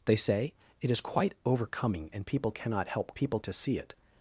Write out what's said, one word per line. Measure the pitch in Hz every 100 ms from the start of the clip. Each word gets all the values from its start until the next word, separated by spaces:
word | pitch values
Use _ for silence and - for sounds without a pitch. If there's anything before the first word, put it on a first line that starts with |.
They | -
say | 110 - 101 139 _ - _
it | 123
is | 117
quite | - - 190 -
overcoming | 123 127 110 - 120 90 78
and | 101
people | 98 139 113
cannot | - 117 104 90
help | 110 -
people | - 135 113
to | -
see | - - 101
it. | - - _ _